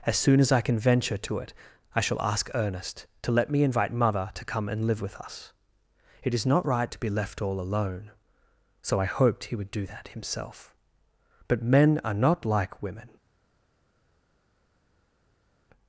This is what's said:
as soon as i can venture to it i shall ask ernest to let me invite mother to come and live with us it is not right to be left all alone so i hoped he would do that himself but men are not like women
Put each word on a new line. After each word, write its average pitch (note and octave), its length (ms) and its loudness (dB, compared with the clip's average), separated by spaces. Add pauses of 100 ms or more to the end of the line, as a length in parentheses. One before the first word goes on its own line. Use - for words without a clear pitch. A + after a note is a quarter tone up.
as A2 120 0
soon C3+ 220 6
as C3+ 120 4
i B2 100 4
can A#2 180 0
venture B2 380 2
to - 220 -4
it B2 140 -10 (420)
i A2+ 60 2
shall - 200 -2
ask G#2 320 -2
ernest G2+ 520 -4 (160)
to - 100 -2
let A#2 180 2
me D3 140 2
invite A#2+ 300 0
mother G#2 420 0
to - 100 -12
come G#2+ 240 -4
and A2 180 -2
live G#2+ 140 0
with G2 140 -8
us - 380 -16 (720)
it A#2+ 100 0
is A#2 120 -2
not C#3 200 4
right A#2+ 260 0
to - 120 -14
be A#2 100 -4
left G2+ 320 -4
all G2 200 -2
alone G2 500 -4 (720)
so G#2 160 -2
i F#2+ 60 2
hoped A#2 400 2
he - 100 -6
would G2+ 160 -8
do G2+ 160 -4
that - 220 -16
himself - 680 -12 (720)
but A#2+ 160 0
men C#3+ 420 6
are G#2+ 100 -2
not C3 300 2
like G#2 380 0
women G2 280 -10 (2750)